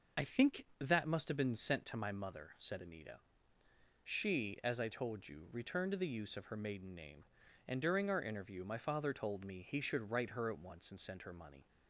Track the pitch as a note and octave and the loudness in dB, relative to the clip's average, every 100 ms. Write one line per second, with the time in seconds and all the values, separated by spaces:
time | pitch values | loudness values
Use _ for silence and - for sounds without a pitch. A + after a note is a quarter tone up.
0 | _ - C#3 - C#4 - - - C#3 E3+ | _ -4 2 8 8 6 -14 -8 4 4
1 | D#3 D#3+ - C#3+ C3 A2+ - C#3 - A#2 | 6 2 2 2 4 4 4 2 2 -2
2 | G#2 G2+ F#2+ F2 D2+ - - F#2+ F2 D#2+ | -2 -2 -4 -6 -12 -10 -6 -6 -6 -10
3 | D2 A1+ _ _ _ _ - - - _ | -12 -14 _ _ _ _ -20 -20 -20 _
4 | - - G#3 E3 G#2 - A#2+ A#2+ A2+ - | -2 0 2 2 2 0 0 0 -2 0
5 | A#2+ G#2+ - D2 F2 A#2+ A#2+ F3+ F#3 F#3+ | -2 -2 -8 -12 -6 -6 -2 0 0 0
6 | F3+ A2+ G#2 - - G#2+ G#2 G2+ F#2 F2 | 0 0 -2 -6 -6 -4 -2 -2 -6 -10
7 | D2+ D2 - - - - - B2+ D#3 F#3+ | -10 -14 -18 -20 -20 -18 -4 2 4 4
8 | G3+ F#3+ A2 G#2+ F#2+ F#2 F#2 A2+ - D3+ | 4 2 0 -4 -4 -4 -2 -2 0 2
9 | D3 C3 G#2+ G2 G2 F#2 F2 C#3+ - - | 2 2 0 0 -4 -8 -4 -2 0 0
10 | G#2 A#2+ A#2 - A2+ E2 F2 E2+ - G2 | 2 2 2 0 -2 -2 -8 -10 -10 -4
11 | - F#2 G2 F2 - C#2 - _ | -4 -4 -8 -10 -12 -16 -20 _